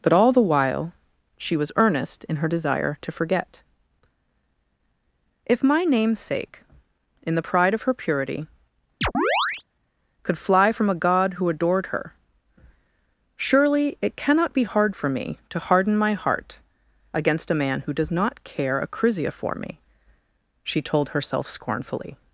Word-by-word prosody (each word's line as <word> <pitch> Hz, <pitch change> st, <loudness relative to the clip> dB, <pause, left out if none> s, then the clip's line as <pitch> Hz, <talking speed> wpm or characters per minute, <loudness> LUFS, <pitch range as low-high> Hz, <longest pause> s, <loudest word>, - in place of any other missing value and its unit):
But 165 Hz, -, +4 dB
all 215 Hz, +9 st, +8 dB
the 255 Hz, -1 st, +6 dB
while 155 Hz, -, +1 dB, 0.4 s
she 170 Hz, -, -2 dB
was 150 Hz, -1 st, -2 dB
earnest 225 Hz, -1 st, +2 dB
in 160 Hz, -, -4 dB
her 160 Hz, +2 st, -1 dB
desire 155 Hz, -3 st, -1 dB
to 160 Hz, -, -7 dB
forget.' 170 Hz, +3 st, -3 dB, 1.8 s
If 240 Hz, 0 st, +2 dB
my 295 Hz, +6 st, +4 dB
namesake, 225 Hz, -, 0 dB, 0.6 s
in 165 Hz, 0 st, -2 dB
the 165 Hz, -, +1 dB
pride 180 Hz, +3 st, +3 dB
of 225 Hz, -, -1 dB
her 260 Hz, -1 st, +1 dB
purity, 145 Hz, -, -3 dB, 1.8 s
could 180 Hz, -3 st, -2 dB
fly 195 Hz, +3 st, +5 dB
from 220 Hz, -3 st, 0 dB
a 195 Hz, -, +2 dB
god 180 Hz, +3 st, +2 dB
who 175 Hz, -1 st, -1 dB
adored 170 Hz, +4 st, +1 dB
her, -, -, -6 dB, 1.2 s
surely 290 Hz, +1 st, +3 dB
it -, -, -2 dB
cannot 315 Hz, +3 st, +2 dB
be 260 Hz, -3 st, +2 dB
hard 210 Hz, -2 st, +1 dB
for 145 Hz, -, -2 dB
me 130 Hz, -, -5 dB
to 170 Hz, -, -3 dB
harden 190 Hz, +5 st, +3 dB
my 215 Hz, 0 st, +2 dB
heart 185 Hz, -, -3 dB, 0.5 s
against 160 Hz, +2 st, 0 dB
a 155 Hz, -3 st, +1 dB
man 135 Hz, -1 st, -1 dB
who 145 Hz, +1 st, -5 dB
does 160 Hz, +2 st, -2 dB
not 205 Hz, +10 st, -1 dB
care 135 Hz, -2 st, -2 dB
a -, -, -4 dB
crisia 225 Hz, -9 st, 0 dB
for -, -, -6 dB
me,' -, -, -11 dB, 0.8 s
she 155 Hz, -, -1 dB
told 145 Hz, -2 st, -1 dB
herself 145 Hz, -3 st, -2 dB
scornfully. -, -, -6 dB
180 Hz, 150 wpm, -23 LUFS, 155-220 Hz, 1.8 s, all